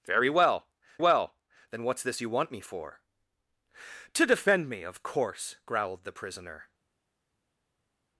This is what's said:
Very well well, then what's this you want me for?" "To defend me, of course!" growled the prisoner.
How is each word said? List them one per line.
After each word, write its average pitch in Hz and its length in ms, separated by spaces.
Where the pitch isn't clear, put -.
Very 113 240
well 147 380
well, 151 380
then 113 120
what's 123 200
this 123 180
you 117 80
want 135 220
me 113 100
for?" 80 400
"To 320 140
defend 196 420
me, 101 140
of 87 180
course!" - 540
growled 101 380
the 95 100
prisoner. 87 560